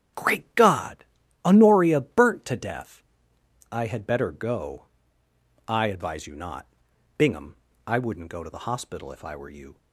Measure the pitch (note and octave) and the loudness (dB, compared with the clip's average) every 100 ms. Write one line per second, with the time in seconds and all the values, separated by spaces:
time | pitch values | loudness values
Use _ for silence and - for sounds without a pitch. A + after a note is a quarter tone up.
0 | _ - - - _ - A3 C3 - - | _ -6 -4 -4 _ 4 6 4 -4 -16
1 | _ _ _ _ F3 G3+ G#3+ G3+ E3+ D3 | _ _ _ _ 6 8 8 8 4 2
2 | C3 - A#3+ - - B2+ G2 C2+ - - | 2 4 4 2 -8 -8 -6 -10 -14 -20
3 | _ _ _ _ _ _ _ A2+ A2+ G#2+ | _ _ _ _ _ _ _ -6 -6 -6
4 | G2+ A#2+ G2+ D2+ A2+ A#2 C#2+ C#2 _ _ | -4 -2 -2 -4 -6 -6 -8 -12 _ _
5 | _ _ _ _ _ _ - A2 A2 F2+ | _ _ _ _ _ _ -4 -2 -2 -4
6 | F2+ D#2 - D2 F2 C2+ - _ _ _ | -8 -8 -12 -12 -12 -12 -16 _ _ _
7 | _ - D3+ E2 C#2+ - _ _ - A#2+ | _ 0 0 0 -14 -20 _ _ -4 -2
8 | A#2+ F2+ D#2+ F2 E2 - - B2 - E2+ | -2 -8 -10 -12 -12 -10 -8 -8 -8 -12
9 | C#2+ C2 D2+ D2 C#2+ C#2+ C#2 - _ | -12 -14 -12 -12 -14 -18 -20 -20 _